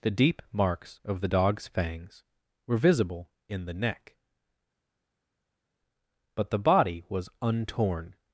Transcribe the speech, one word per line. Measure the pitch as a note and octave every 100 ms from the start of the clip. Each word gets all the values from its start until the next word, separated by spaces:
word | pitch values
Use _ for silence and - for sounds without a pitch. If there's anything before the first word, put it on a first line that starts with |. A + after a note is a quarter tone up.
The | A2
deep | G2+ C#3+ - _
marks | G#2 F#2+ F2 - -
of | - F#2+
the |
dog's | F#2+ F#2 F#2+ G#2 -
fangs | - E2+ E2 E2+ - _ _ _ _ -
were | A#2
visible | D#3+ D3 F2+ E2+ F2 _ _
in | G2
the | F2
neck; | F2 A2+ - - _ _ _ _ _ _ _ _ _ _ _ _ _ _ _ _ _ _ _ _ _ _ -
but | G#2
the | G#2
body | A2 F#3+ G2+ E2+ -
was | G2 F2+ _
untorn. | A#2 A2+ A2 - G#2 E2+ E2+ - _